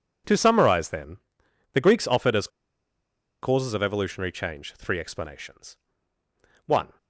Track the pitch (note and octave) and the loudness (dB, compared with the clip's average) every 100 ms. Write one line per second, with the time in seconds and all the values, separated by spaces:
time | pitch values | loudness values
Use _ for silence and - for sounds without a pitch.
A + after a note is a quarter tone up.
0 | _ _ - G#3 A3+ A3+ C3 F2 E2 D#2+ | _ _ 0 4 4 6 4 4 0 -10
1 | C#2+ F#2+ _ _ _ _ _ C#3 E3+ A3+ | -12 -20 _ _ _ _ _ 2 4 2
2 | - B2 B2+ G#2 - _ _ _ _ _ | 2 2 2 0 -4 _ _ _ _ _
3 | _ _ _ _ - C3 C3 G#2 G2 G#2 | _ _ _ _ -2 0 0 -2 -2 -2
4 | F#2+ - F2+ - F2+ D2 - - - F2+ | -4 -4 -8 -6 -10 -10 -16 -14 -6 -6
5 | D#2+ - D#2 C#2 - - - - _ _ | -6 -12 -12 -14 -20 -20 -20 -20 _ _
6 | _ _ _ _ _ _ - C3+ D2+ _ | _ _ _ _ _ _ -2 -2 -2 _